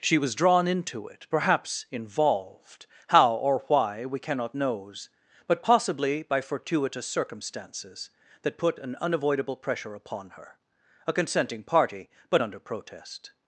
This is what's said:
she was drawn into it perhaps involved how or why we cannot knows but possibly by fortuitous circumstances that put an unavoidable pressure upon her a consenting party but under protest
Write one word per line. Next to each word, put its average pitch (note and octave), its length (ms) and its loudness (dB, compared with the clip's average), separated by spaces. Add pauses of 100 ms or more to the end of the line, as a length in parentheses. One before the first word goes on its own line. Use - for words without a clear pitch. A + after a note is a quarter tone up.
she D#3+ 140 4
was C3+ 160 0
drawn F3+ 340 4
into F3 400 -4
it - 220 -16
perhaps - 600 0
involved A2 960 -2 (220)
how C3 260 8
or B2+ 320 2
why A2+ 380 2
we C3 140 -6
cannot C3 380 -4
knows G#2+ 540 -4 (360)
but E3+ 160 2
possibly D3+ 640 2
by C3+ 160 -2
fortuitous C3+ 680 -4
circumstances - 1040 -8 (340)
that D3+ 140 -4
put E3+ 220 0
an B2+ 220 -8
unavoidable C#3+ 560 0
pressure A#2+ 380 -6
upon G2 360 -12
her - 280 -20 (480)
a D#3+ 80 -2
consenting C#3 500 -2
party A2 460 0 (180)
but D#3+ 140 2
under G#2 180 -4
protest - 720 -12 (180)